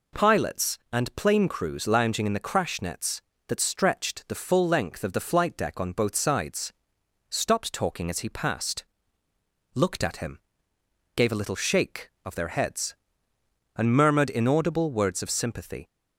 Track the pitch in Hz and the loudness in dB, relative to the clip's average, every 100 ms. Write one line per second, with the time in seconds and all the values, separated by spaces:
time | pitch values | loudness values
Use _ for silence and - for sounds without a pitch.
0 | _ - 208 214 95 - - - _ 120 | _ 2 4 6 2 -2 -4 -4 _ -2
1 | 120 - 208 208 196 - 85 73 - 113 | -2 0 2 4 2 0 -4 -4 2 4
2 | 113 107 107 101 - 196 175 - 90 - | 4 0 0 -2 0 0 0 -4 -6 -4
3 | - - _ _ - 117 - - 185 - | -6 -6 _ _ -8 -4 -4 2 2 2
4 | - - - 202 - 185 175 165 87 - | -6 -8 -10 -10 2 2 4 2 0 -4
5 | 101 107 - 170 175 - 76 - 92 90 | -4 -4 0 2 2 -2 -6 -4 -4 0
6 | 107 - - 131 73 - - _ _ _ | 0 0 0 0 -2 -8 -10 _ _ _
7 | _ _ _ - - 226 - - 92 - | _ _ _ -4 2 0 0 -4 -4 -2
8 | 85 87 - - 151 82 - - _ _ | -4 -4 -6 -4 -4 -4 -6 -8 _ _
9 | _ _ _ _ _ _ _ 127 180 - | _ _ _ _ _ _ _ 0 0 0
10 | 85 - 76 - _ _ _ _ _ _ | -4 -2 -10 -10 _ _ _ _ _ _
11 | _ - 120 107 101 95 - 190 - - | _ 0 2 2 -2 -4 0 0 0 -6
12 | - _ 95 - 82 - 110 - - - | -16 _ -10 -6 -4 -2 -4 -4 -8 -10
13 | _ _ _ _ _ _ _ - 117 123 | _ _ _ _ _ _ _ 0 4 6
14 | 151 147 143 117 117 156 165 160 165 113 | 6 4 2 2 2 2 2 -2 -2 0
15 | 101 - 95 - 120 101 - 65 - _ | 0 0 -6 -4 -4 -6 -10 -12 -12 _
16 | _ | _